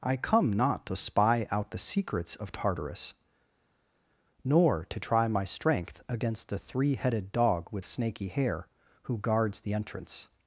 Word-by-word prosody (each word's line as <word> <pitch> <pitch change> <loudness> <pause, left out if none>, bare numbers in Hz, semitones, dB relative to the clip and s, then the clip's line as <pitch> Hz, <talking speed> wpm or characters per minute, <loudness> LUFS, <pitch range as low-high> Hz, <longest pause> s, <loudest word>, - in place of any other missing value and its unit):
I 130 +1 +1
come 220 - +3
not 100 - +1
to - - -3
spy 115 +2 +4
out 105 +1 -2
the - - -6
secrets 85 - +1
of 105 -1 -10
Tartarus, 80 -9 -2 1.3
nor 155 +3 +4
to - - -7
try 115 0 +2
my 100 -3 0
strength 90 - -1
against 115 -2 -2
the 100 - -4
three 135 +5 0
headed 110 -7 -2
dog 105 -8 +2
with 100 -3 -5
snaky 115 -3 -2
hair 125 +4 -2 0.3
who 120 -3 -4
guards 110 -2 +1
the 105 - -5
entrance. 105 0 -4
110 Hz, 155 wpm, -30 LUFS, 100-125 Hz, 1.3 s, spy